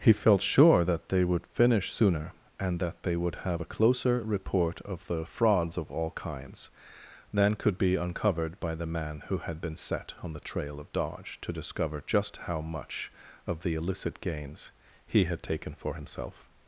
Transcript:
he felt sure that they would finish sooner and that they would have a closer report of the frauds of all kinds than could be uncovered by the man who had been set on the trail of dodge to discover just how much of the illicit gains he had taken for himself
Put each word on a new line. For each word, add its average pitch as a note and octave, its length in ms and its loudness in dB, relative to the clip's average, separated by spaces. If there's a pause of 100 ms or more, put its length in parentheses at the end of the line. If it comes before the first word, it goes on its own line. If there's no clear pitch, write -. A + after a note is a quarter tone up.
he A2 120 8
felt G#2 280 6
sure C3+ 420 6
that E2+ 260 -2
they F#2 140 4
would F2 220 2
finish A#2+ 480 2
sooner E2+ 400 2 (260)
and F2+ 200 -2
that E2+ 240 -4
they F2 120 0
would F2 300 -2
have F2 160 0
a E2 120 -6
closer B2 520 2
report F#2 600 0
of - 260 -8
the D#2+ 160 -2
frauds F#2 520 2
of D#2+ 140 -6
all D#2+ 220 -2
kinds C#2+ 580 -8 (640)
than G#2 220 4
could G2 220 0
be F#2 200 2
uncovered E2+ 640 -2
by E2 160 -2
the E2 100 -4
man D#2 400 -6
who F#2 120 -2
had E2 220 -6
been D#2+ 140 -6
set - 380 -6 (100)
on D#2+ 100 -6
the D2+ 140 -10
trail D2 320 -6
of D2+ 140 -14
dodge F2 480 -4
to - 100 -6
discover D#2 500 -4
just - 360 0 (100)
how E2 140 -2
much D#2+ 500 -8 (340)
of D#2+ 180 -4
the E2 120 0
illicit E2+ 460 -2
gains D2+ 500 -6 (340)
he G2+ 200 4
had E2 180 -2
taken D#2+ 320 -4
for C#2+ 200 -6
himself - 540 -10 (180)